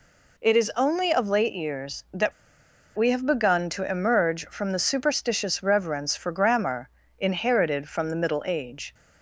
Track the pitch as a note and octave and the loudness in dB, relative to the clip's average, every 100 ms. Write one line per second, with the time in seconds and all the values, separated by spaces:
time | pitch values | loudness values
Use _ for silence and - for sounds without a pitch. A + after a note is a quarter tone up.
0 | _ _ _ _ A3 A3 G#3+ - C#4 E4+ | _ _ _ _ 4 4 4 2 2 2
1 | F4+ - G3+ G#3 A3+ F3+ D#3 C3+ C#3 - | 2 2 2 2 2 -2 -4 -4 -8 -12
2 | _ F#3 G#3 _ _ _ _ _ _ - | _ -2 -2 _ _ _ _ _ _ 0
3 | A#3+ B3 B3+ C4+ G#3+ F3 F3 G3 F#3+ F#3 | 2 2 0 2 4 2 0 -4 -4 0
4 | G3+ A#3 E3 E3 - - G3 F#3 - C4+ | 2 2 2 -2 -10 -6 -4 -2 -2 0
5 | D4+ C4+ - A3 G3 - F#3+ G#3 F3 C#3+ | 0 -2 -2 -2 -4 -2 2 2 2 -4
6 | C#3+ - F3+ E3 G3+ A#3+ D#3+ B2+ B2 _ | -4 -4 -6 0 2 2 0 -4 -8 _
7 | _ _ F#3+ F3 A3+ A#3+ D#3+ C#3+ D3 - | _ _ -2 0 0 2 2 0 -4 -4
8 | D#3+ E3 E3 D3 - E3 B2 C#3+ - _ | -2 -2 0 -2 -2 -4 -6 -12 -16 _
9 | _ _ | _ _